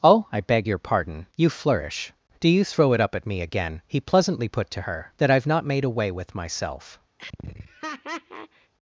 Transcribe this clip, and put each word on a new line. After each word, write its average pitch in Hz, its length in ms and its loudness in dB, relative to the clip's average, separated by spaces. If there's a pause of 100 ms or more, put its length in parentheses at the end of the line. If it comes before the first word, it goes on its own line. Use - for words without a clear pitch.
"Oh 208 280 8
I 104 100 -2
beg 113 260 0
your 101 120 0
pardon. 82 480 -2 (100)
You 160 140 4
flourish." - 640 -2 (260)
"Do 165 80 2
you 185 160 4
throw 139 300 4
it 110 80 2
up 104 140 0
at 92 100 -6
me 98 160 -4
again," 82 440 -4
he 143 140 -4
pleasantly 165 480 2
put - 240 -4
to 104 120 -8
her, 82 360 -10
"that 139 140 2
I've 135 160 4
not 156 180 0
made 139 200 -2
away 113 260 0
with 90 240 -10
myself?" 85 640 -8 (1900)